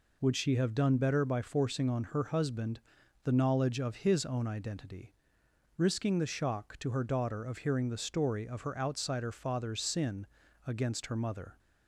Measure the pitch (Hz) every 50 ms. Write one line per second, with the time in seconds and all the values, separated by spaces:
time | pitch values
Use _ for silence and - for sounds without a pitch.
0 | _ _ _ _ 135 131 127 - - 143 131 120 131 117 110 139 139 135 135 127
1 | 139 135 135 147 143 131 131 123 110 - - 147 139 123 - - 135 127 123 120
2 | 113 - - 147 139 - 156 160 156 139 120 113 113 113 113 - _ _ - _
3 | _ _ _ _ _ 139 127 127 131 131 131 131 131 127 117 131 135 120 110 -
4 | - 196 196 151 - - 131 123 117 113 107 107 98 110 104 92 - 98 98 92
5 | - - _ _ _ _ _ _ _ _ _ _ _ _ _ - 165 190 - -
6 | - 208 190 175 160 - - - 156 131 113 104 - _ - - - 135 120 135
7 | 123 113 135 127 123 113 107 107 113 127 120 - - 151 135 131 127 123 117 110
8 | - - - 165 151 131 110 104 110 120 123 117 - 147 - 127 131 143 143 -
9 | - - 135 123 117 117 113 - - 135 127 123 117 113 110 - - - - 175
10 | 156 120 101 98 101 - _ _ _ _ _ _ _ - 120 110 131 120 113 -
11 | - - 120 113 113 113 104 98 87 98 - _ _ _ _ _ _